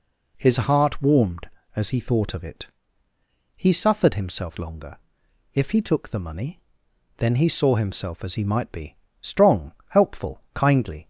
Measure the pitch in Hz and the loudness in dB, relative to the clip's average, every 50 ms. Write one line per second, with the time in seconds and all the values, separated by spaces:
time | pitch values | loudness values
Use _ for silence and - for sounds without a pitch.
0 | _ _ _ _ _ _ _ - - 131 120 - 104 - 143 143 147 143 - - | _ _ _ _ _ _ _ 2 2 2 4 4 2 2 2 2 2 0 0 0
1 | 139 139 151 139 113 92 85 85 - - - _ _ _ - 110 104 - - 123 | 2 4 4 4 4 2 -2 -8 -12 -18 -20 _ _ _ -6 -4 -2 -2 -2 -4
2 | - - 123 113 104 - - 82 82 - - _ - - _ _ _ _ _ _ | -2 -2 -2 0 0 -2 -4 -6 -10 -12 -12 _ -18 -18 _ _ _ _ _ _
3 | _ _ _ _ _ _ _ _ _ _ _ _ - 185 180 - - 214 214 - | _ _ _ _ _ _ _ _ _ _ _ _ 2 2 2 4 2 0 0 4
4 | - 147 - 104 98 90 - - 95 82 - - 85 80 82 78 76 73 - - | 2 2 2 0 -6 -6 -6 -8 -8 -8 -8 -10 -10 -10 -10 -12 -14 -16 -16 -18
5 | _ _ _ _ _ _ _ _ _ _ _ 135 135 - - 220 214 - 165 - | _ _ _ _ _ _ _ _ _ _ _ -4 -2 0 -2 -2 0 0 -2 -2
6 | - - - 104 87 82 78 87 117 156 185 _ _ _ _ _ _ _ _ _ | -2 -6 -6 -6 -6 -6 -8 -8 -8 -10 -10 _ _ _ _ _ _ _ _ _
7 | _ _ _ - 113 117 120 127 160 170 - - - 135 123 107 110 98 95 - | _ _ _ -2 0 0 2 2 2 2 2 2 2 2 2 2 0 -2 -4 -6
8 | - 90 85 - - 92 - 113 104 101 104 120 - - - 85 78 76 _ _ | -6 -8 -8 -8 -8 -8 -4 -4 -2 0 -2 -2 -2 -6 -10 -12 -12 -12 _ _
9 | _ _ _ _ - - - - 202 196 139 90 147 143 - _ _ _ - 196 | _ _ _ _ -6 -4 2 4 6 6 6 2 -2 -10 -16 _ _ _ 2 2
10 | 202 - - - - - - - _ _ _ - 139 143 143 131 107 95 80 76 | 2 2 -2 -10 -10 -10 -10 -12 _ _ _ 0 2 4 4 4 2 -2 -10 -12
11 | - | -14